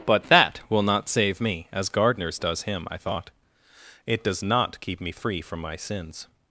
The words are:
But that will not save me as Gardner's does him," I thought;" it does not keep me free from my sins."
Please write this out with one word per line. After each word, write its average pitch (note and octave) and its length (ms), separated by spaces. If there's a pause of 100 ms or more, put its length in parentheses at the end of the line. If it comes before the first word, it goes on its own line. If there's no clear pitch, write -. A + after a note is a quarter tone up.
But G#2 240
that D#3+ 400
will G#2+ 140
not G2+ 260
save G2+ 300
me F#2+ 320
as F#2+ 180
Gardner's G#2 500
does E2+ 240
him," F#2 260
I F2+ 80
thought;" - 320 (760)
it - 180
does F#2+ 180
not A2+ 380
keep F2+ 200
me F2 120
free F#2+ 300
from - 180
my D#2+ 160
sins." E2 520 (240)